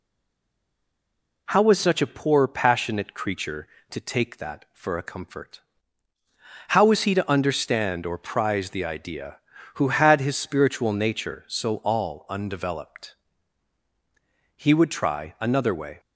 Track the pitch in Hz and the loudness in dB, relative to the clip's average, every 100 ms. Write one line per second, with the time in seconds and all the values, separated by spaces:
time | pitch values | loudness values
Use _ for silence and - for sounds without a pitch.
0 | _ _ _ _ _ _ _ _ _ _ | _ _ _ _ _ _ _ _ _ _
1 | _ _ _ _ - 190 214 190 180 165 | _ _ _ _ 0 2 4 4 2 0
2 | 135 - 156 147 131 - 123 120 - 104 | -2 -4 2 2 2 2 2 2 -2 -4
3 | 98 - - 90 - 76 - _ _ 123 | -6 -8 -6 -6 -8 -10 -14 _ _ -12
4 | - 123 117 - 76 76 _ _ - 85 | -4 -2 -2 -4 -12 -12 _ _ -6 -6
5 | - 95 90 - 73 - _ _ _ _ | -6 -12 -12 -14 -16 -20 _ _ _ _
6 | _ _ _ _ - - - 185 214 214 | _ _ _ _ -20 -20 0 4 6 4
7 | 208 185 160 139 139 131 - 117 104 87 | 2 0 2 2 2 -2 -2 -2 0 -4
8 | 85 87 - 120 107 104 95 98 82 78 | -6 -8 -4 -2 0 -2 -2 -6 -6 -6
9 | - 76 69 - _ - - - 135 123 | -10 -10 -12 -16 _ -20 -20 -2 0 4
10 | 156 151 139 135 - 139 139 - 113 104 | 6 6 2 -4 -4 2 2 2 -2 0
11 | 110 107 - 69 _ - 117 107 101 113 | -2 -2 -8 -12 _ -6 -4 -2 0 -2
12 | 90 76 - 98 101 92 90 80 71 - | -2 -10 -10 -8 -6 -6 -6 -6 -10 -18
13 | - _ _ _ _ _ _ _ _ _ | -20 _ _ _ _ _ _ _ _ _
14 | _ _ _ _ _ _ 147 156 165 - | _ _ _ _ _ _ 2 4 4 0
15 | 82 76 78 _ 113 135 120 85 73 78 | -4 -4 -10 _ 0 0 0 -4 -8 -14
16 | _ | _